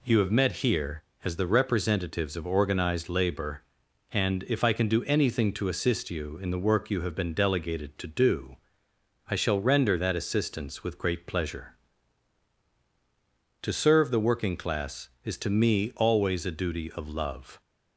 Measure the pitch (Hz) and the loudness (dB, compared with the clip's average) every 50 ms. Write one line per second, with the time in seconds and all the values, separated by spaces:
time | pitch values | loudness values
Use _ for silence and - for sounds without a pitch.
0 | _ - 113 107 95 90 101 127 135 127 87 - - 127 95 78 71 71 76 76 | _ 4 4 4 6 4 4 2 2 2 0 0 0 0 0 0 -2 -4 -6 -10
1 | _ _ _ _ - 92 85 85 95 87 101 123 135 - 131 107 90 110 107 95 | _ _ _ _ -6 -4 -2 -2 0 4 4 2 4 4 0 0 2 2 0 0
2 | 90 82 - 87 80 73 - 82 80 90 92 98 104 92 98 92 90 87 87 85 | 0 -4 -4 -4 -4 -4 -6 -8 -4 0 2 2 4 4 2 2 2 0 0 -2
3 | - - 87 90 92 87 76 - 76 76 71 - _ _ _ _ _ _ _ _ | -4 -2 0 0 0 0 0 -4 -6 -8 -8 -10 _ _ _ _ _ _ _ _
4 | _ _ - 104 95 95 95 92 95 - 120 101 - 120 110 - 117 104 110 113 | _ _ -2 0 0 0 0 -2 -2 -4 -2 0 2 0 2 2 2 2 2 0
5 | - - 147 151 147 127 110 - 113 101 92 - 101 92 87 - - 127 113 - | 2 2 2 2 2 2 2 2 0 0 0 -2 -4 -2 -2 0 0 0 0 0
6 | - - 87 78 76 73 76 82 95 90 90 90 92 107 110 101 - - 101 90 | -4 -6 -6 -6 -6 -6 -8 -6 -4 -4 -2 0 2 2 2 2 2 -2 -2 -2
7 | 82 90 82 - 87 85 80 101 101 98 95 90 73 82 85 76 73 73 - - | -2 -2 -2 -2 -2 -2 2 2 2 2 2 0 -2 -4 -4 -4 -6 -10 -10 -12
8 | - 80 - - 127 123 92 69 67 67 - - _ _ _ _ _ _ _ _ | -14 -8 0 2 2 2 2 0 -4 -12 -18 -20 _ _ _ _ _ _ _ _
9 | _ _ _ _ _ - 107 - - 120 107 98 98 123 143 147 131 104 95 82 | _ _ _ _ _ -4 -4 -2 0 0 0 2 2 2 2 4 4 2 2 2
10 | 90 92 87 85 82 - - 110 78 - - 82 73 67 - - - 90 85 - | 0 0 0 -2 -4 -2 -2 -2 -2 -2 -6 -8 -8 -8 -10 -8 -8 -8 -8 -2
11 | - 87 85 85 - - - 90 82 82 - 65 - - _ _ _ _ _ _ | -2 -2 -2 -4 -8 -4 -4 -4 -4 -4 -8 -10 -14 -16 _ _ _ _ _ _
12 | _ _ _ _ _ _ _ _ _ _ _ _ _ _ _ _ _ _ _ _ | _ _ _ _ _ _ _ _ _ _ _ _ _ _ _ _ _ _ _ _
13 | _ _ _ _ _ _ _ _ _ _ _ _ - 107 95 - - 151 156 156 | _ _ _ _ _ _ _ _ _ _ _ _ -6 -6 -4 2 4 6 6 6
14 | 156 131 120 113 107 117 120 - - 98 87 80 - 87 78 76 71 73 - - | 4 4 2 2 2 2 0 2 0 -2 -2 -2 -2 -4 -2 -2 -4 -6 -10 -14
15 | - _ _ _ _ 113 95 - - 107 101 107 117 117 107 98 101 117 - - | -16 _ _ _ _ -8 -6 -4 -2 0 2 4 4 4 4 2 0 -2 -2 0
16 | 113 113 117 107 101 95 92 87 82 92 80 80 95 87 78 85 80 80 - 87 | 2 4 4 4 2 2 0 -2 -2 -6 -4 -2 -4 -2 -2 -4 -6 -6 -8 -8
17 | 76 76 76 78 78 71 67 67 - - - - _ _ _ _ _ _ _ | -8 -6 -4 -4 -4 -4 -4 -8 -14 -18 -20 -20 _ _ _ _ _ _ _